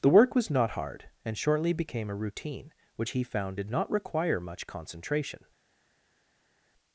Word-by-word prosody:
The 135 Hz, -, +8 dB
work 220 Hz, -, +10 dB
was 245 Hz, -7 st, +3 dB
not 125 Hz, -6 st, +3 dB
hard, -, -, -6 dB
and 110 Hz, -1 st, -4 dB
shortly 150 Hz, +5 st, +3 dB
became 120 Hz, -10 st, -3 dB
a 100 Hz, -, -3 dB
routine 130 Hz, +8 st, -6 dB, 0.2 s
which 115 Hz, +1 st, -2 dB
he 125 Hz, -2 st, +1 dB
found 100 Hz, -5 st, -3 dB
did 100 Hz, +1 st, -4 dB
not 120 Hz, -, 0 dB
require 170 Hz, -, +1 dB
much 85 Hz, 0 st, -8 dB
concentration. 90 Hz, -, -4 dB
125 Hz, 155 wpm, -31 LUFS, 100-155 Hz, 0.2 s, work